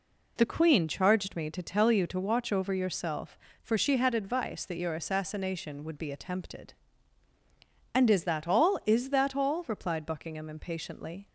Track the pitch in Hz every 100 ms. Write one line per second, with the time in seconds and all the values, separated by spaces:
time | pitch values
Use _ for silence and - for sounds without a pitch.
0 | _ _ _ - 233 - 339 233 160 -
1 | 196 214 190 170 156 180 - 202 226 220
2 | 175 185 190 240 - 196 190 190 185 -
3 | 170 147 - - - _ - 220 - 262
4 | 254 233 196 262 - 156 - 165 175 160
5 | - 196 185 202 190 185 - 143 156 151
6 | 151 135 - 185 170 - - _ _ _
7 | _ _ _ _ _ _ _ _ _ 254
8 | 247 196 175 156 170 202 339 392 - 226
9 | 262 269 269 269 277 330 330 208 185 160
10 | 151 156 165 156 156 156 - 165 - -
11 | 160 180 202